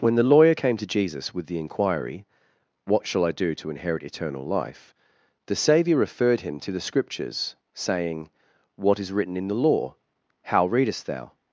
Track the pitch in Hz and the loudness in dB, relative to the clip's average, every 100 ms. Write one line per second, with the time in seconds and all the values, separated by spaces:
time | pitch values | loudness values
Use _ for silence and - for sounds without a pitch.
0 | 117 117 123 147 160 160 131 110 101 104 | 4 4 6 8 8 4 0 -2 -2 -2
1 | 95 71 - 90 78 85 78 - 101 80 | -2 -4 -8 -8 -6 -6 -6 -2 0 0
2 | 62 85 - _ _ _ _ _ - 104 | -4 -10 -16 _ _ _ _ _ 0 0
3 | - 98 85 78 87 78 80 71 85 80 | 0 -2 -2 0 -2 -2 -8 -6 -4 -6
4 | 69 - 78 69 69 95 67 - - _ | -8 -8 -8 -6 -4 -4 -4 -12 -20 _
5 | _ _ _ _ - 101 - 156 170 151 | _ _ _ _ -6 0 4 4 4 2
6 | 101 - 123 120 90 73 - 92 - 139 | 0 0 2 2 -2 -8 -6 -6 -2 -2
7 | - - 64 60 - - _ - - 92 | -2 -8 -8 -6 -10 -12 _ -8 -4 -2
8 | 85 80 78 _ _ _ _ - 98 101 | -2 -6 -10 _ _ _ _ -2 2 2
9 | 92 98 90 90 95 107 156 104 65 _ | 0 -2 -2 -2 -2 0 2 2 -2 _
10 | _ _ _ _ - 101 90 117 123 - | _ _ _ _ 0 2 4 2 0 -2
11 | - 67 62 _ _ | -8 -10 -10 _ _